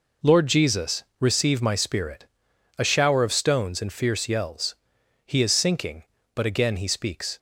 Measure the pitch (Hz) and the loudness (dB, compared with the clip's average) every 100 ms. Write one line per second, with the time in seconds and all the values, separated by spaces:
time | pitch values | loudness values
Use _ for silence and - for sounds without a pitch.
0 | _ _ 143 170 143 156 151 101 82 - | _ _ 4 6 6 2 2 0 -4 -8
1 | _ _ 127 - 151 135 117 101 - 104 | _ _ 0 2 0 0 0 -2 -2 -4
2 | 78 69 - _ _ _ _ - 120 - | -6 -10 -20 _ _ _ _ -4 0 2
3 | 143 135 117 - 156 139 95 90 104 - | 4 2 2 0 0 0 -2 -6 -8 -2
4 | 120 107 - 110 85 82 - - _ _ | -2 -2 -4 -4 -4 -6 -8 -8 _ _
5 | _ _ _ 135 113 - 180 180 85 78 | _ _ _ 0 2 2 0 -2 -6 -10
6 | _ _ _ - 113 101 120 98 98 - | _ _ _ -4 -2 0 0 0 -4 -4
7 | 107 85 - - | -4 -6 -10 -10